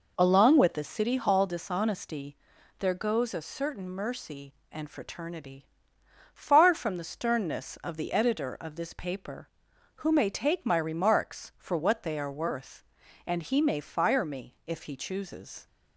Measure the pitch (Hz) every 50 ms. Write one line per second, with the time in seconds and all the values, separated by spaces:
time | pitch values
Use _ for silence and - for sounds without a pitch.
0 | _ _ _ - 185 180 185 196 208 262 311 302 202 160 - 151 147 - - -
1 | 214 233 254 254 - 208 196 190 196 175 175 170 - - 185 185 214 226 196 -
2 | - - 160 147 139 143 - _ _ _ _ _ _ _ _ _ - 185 180 185
3 | - 214 214 226 247 226 - 165 - - - - 269 302 277 208 185 180 185 190
4 | 202 233 247 - - - 147 139 143 139 _ _ _ _ - 156 151 151 - -
5 | 131 - - - 165 165 175 160 139 135 135 135 _ _ _ _ _ _ _ _
6 | _ _ _ - - - _ - - - 277 302 339 359 330 - - 220 185 175
7 | 165 - - _ - 233 233 233 208 165 139 113 - - - - - - 156 156
8 | 156 - - 202 226 247 220 - 143 131 - - - 160 151 156 170 - - -
9 | - 180 185 196 _ - 135 143 151 _ _ _ _ _ _ _ _ _ _ -
10 | - 311 320 311 226 196 - - 214 285 359 349 _ 214 175 165 156 160 160 165
11 | 180 214 214 143 - _ - - - - _ _ - - 185 156 147 190 226 -
12 | - 170 156 147 143 143 139 143 165 175 151 131 - - - - _ _ _ _
13 | _ - - - _ - 175 175 160 - 262 277 311 285 170 147 - - - -
14 | 165 202 262 262 185 151 147 131 120 120 _ _ _ - 165 - - - 143 131
15 | - - 190 196 196 - - 82 98 - - - - _ _ _ _ _ _